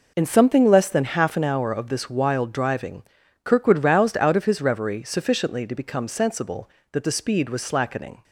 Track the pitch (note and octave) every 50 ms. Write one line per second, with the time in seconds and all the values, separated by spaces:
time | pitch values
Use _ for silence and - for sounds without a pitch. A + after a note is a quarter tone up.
0 | _ _ _ E3+ E3 - - A3+ A#3+ B3+ - C4+ B3+ A3 G3 F#3+ F#3+ - - D#3
1 | C#3 B2+ - E3+ E3 D#3 - E3+ D#3 C#3+ C#3 C3+ B2 A2+ A2 G#2+ A#2+ A#2 C3+ B2
2 | - - B2 B2+ C3+ C#3 C#3 C3 B2 A#2 A2+ C3+ B2+ C3 C3+ B2+ - F2 F#2 F2+
3 | - _ _ _ _ _ _ _ _ - A#3+ B3 - A#3+ F#3+ D3+ C#3 C#3+ D#3 F#3
4 | A3 A3 - - - D3+ E3 G3 - G#3+ G#3 - C#3 C3+ A#2+ G#2+ A2 G#2+ G2+ A2
5 | A#2+ - - F3+ - - B3 - - D3+ - B2 A#2+ G#2 B2 B2 C3 - - C3+
6 | A#2 A2+ - - A3 A3+ - - B2 - F2+ - - _ _ _ _ _ - D3
7 | - D#3 D3 - - A#3 A3 F#3 C#3 A#2 A#2+ B2 - - - C3+ B2 - - -
8 | - - - - _ _